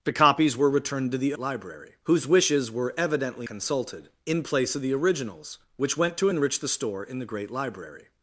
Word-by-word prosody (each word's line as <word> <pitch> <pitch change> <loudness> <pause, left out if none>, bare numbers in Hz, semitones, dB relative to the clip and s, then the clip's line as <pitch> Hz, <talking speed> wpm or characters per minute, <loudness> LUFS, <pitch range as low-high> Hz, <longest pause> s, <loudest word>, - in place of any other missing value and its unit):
The - - -1
copies 150 -3 +6
were 145 +1 +5
returned 140 -2 -1
to 130 - -1
the 140 +2 0
library, 125 -8 -8
whose 165 -5 +3
wishes 145 -7 +4
were 125 +2 -3
evidently 140 -8 -2
consulted, 115 +4 -5 0.2
in 160 +1 0
place 125 -1 0
of 140 - -5
the 130 +1 -1
originals, 140 - -2 0.2
which 140 +1 0
went 170 +1 +1
to 195 - +4
enrich 145 -6 +1
the 145 - -6
store 100 -6 -2
in 130 +2 -9
the 125 - -7
great 105 -1 -8
library. 125 -6 -8
135 Hz, 195 wpm, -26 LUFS, 125-150 Hz, 0.2 s, copies